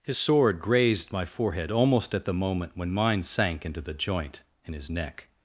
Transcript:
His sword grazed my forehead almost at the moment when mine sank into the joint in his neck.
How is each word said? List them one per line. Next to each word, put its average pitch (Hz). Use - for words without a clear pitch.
His 135
sword 123
grazed 113
my 95
forehead 90
almost 120
at 95
the 98
moment 92
when 90
mine 104
sank 85
into 78
the 76
joint 82
in 82
his 73
neck. 82